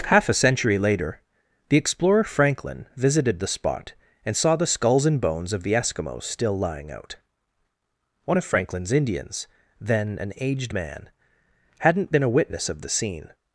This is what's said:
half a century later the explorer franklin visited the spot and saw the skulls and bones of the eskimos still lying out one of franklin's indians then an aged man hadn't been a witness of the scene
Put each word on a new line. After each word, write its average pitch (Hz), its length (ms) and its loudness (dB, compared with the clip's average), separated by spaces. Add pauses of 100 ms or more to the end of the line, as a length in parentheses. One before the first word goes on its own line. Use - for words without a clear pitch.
half - 240 4
a 117 40 2
century 127 440 2
later 95 440 0 (480)
the 143 80 6
explorer 196 480 2
franklin 135 600 0 (120)
visited 127 420 2
the 92 80 -2
spot - 460 -4 (320)
and 113 100 -2
saw 160 220 2
the 165 100 0
skulls 131 380 2
and 151 160 2
bones 85 320 -2
of 92 100 -4
the 98 80 -2
eskimos 78 520 -2
still 104 340 -2
lying 76 340 -4
out - 240 -14 (1080)
one 175 120 0
of 180 80 0
franklin's 92 480 -2
indians 123 540 0 (340)
then 104 380 0
an 101 220 -6
aged 131 360 -4
man 90 380 -6 (680)
hadn't 175 320 2
been 143 120 4
a 131 60 2
witness - 400 0
of 78 120 -6
the 71 80 -10
scene 92 400 -6 (240)